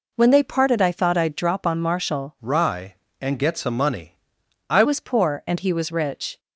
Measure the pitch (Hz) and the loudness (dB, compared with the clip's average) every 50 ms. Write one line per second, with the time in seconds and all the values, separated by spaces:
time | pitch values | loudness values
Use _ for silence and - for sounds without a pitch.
0 | _ _ _ - 233 240 262 285 285 - - 269 262 269 247 208 196 180 175 - | _ _ _ 2 4 6 6 4 4 2 0 0 2 2 4 2 2 0 2 0
1 | 185 175 175 180 165 160 147 - 175 170 180 196 - 175 165 165 165 165 175 180 | 0 0 2 2 0 0 -2 -2 -2 -2 -2 -2 -2 -2 -2 0 -2 -2 -2 -2
2 | - - 156 139 135 151 _ _ 113 113 139 160 170 139 92 90 92 98 _ _ | -4 -4 -4 -4 -6 -8 _ _ -4 -2 0 0 0 0 -2 -6 -10 -12 _ _
3 | _ _ _ _ 135 135 143 120 139 156 165 - - 131 117 120 143 147 120 90 | _ _ _ _ -4 -4 -2 0 -2 -2 -2 -2 -4 -4 -2 0 0 -2 -2 -4
4 | 82 - _ _ _ _ _ _ _ _ _ _ _ _ 151 185 226 294 285 - | -10 -16 _ _ _ _ _ _ _ _ _ _ _ _ 4 4 4 4 0 -4
5 | _ - - 233 185 156 147 143 _ - 180 170 185 185 170 165 165 - 165 165 | _ -2 0 2 2 2 0 -4 _ -4 -4 -2 0 -2 -2 -2 -2 -2 -2 -2
6 | 156 143 - _ - - - _ _ _ _ | -2 -4 -4 _ -10 -12 -12 _ _ _ _